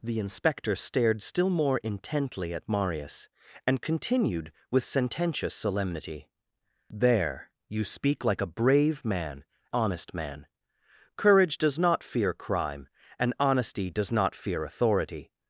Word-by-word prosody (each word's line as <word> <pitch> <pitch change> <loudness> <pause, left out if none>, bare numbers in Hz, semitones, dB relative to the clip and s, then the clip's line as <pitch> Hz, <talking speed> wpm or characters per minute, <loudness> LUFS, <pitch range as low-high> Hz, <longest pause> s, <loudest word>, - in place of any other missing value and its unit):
The 115 -1 -3
inspector 105 +2 0
stared 110 +1 +1
still 180 - +2
more 150 -7 +2
intently 110 - -4
at 85 - -8
Marius, 90 -9 -2 0.4
and 130 0 +2
continued 160 - -1 0.2
with 130 0 +3
sententious 140 +6 0
solemnity: 95 -7 -3 0.6
"There, 105 - +1 0.2
you 110 +1 -2
speak 140 +8 0
like 100 - +1
a 80 - -4
brave 140 +4 +3
man, 80 -9 -4 0.3
honest 100 -9 -1
man. 75 -3 -7 0.7
Courage 195 -6 +6
does 155 -2 +2
not 175 -1 +3
fear - - 0
crime, 70 -3 -4 0.3
and 120 0 +1
honesty 125 -9 +1
does 105 +3 -1
not 110 -5 +2
fear - - -4
authority." - - -1
110 Hz, 130 wpm, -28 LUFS, 90-140 Hz, 0.7 s, Courage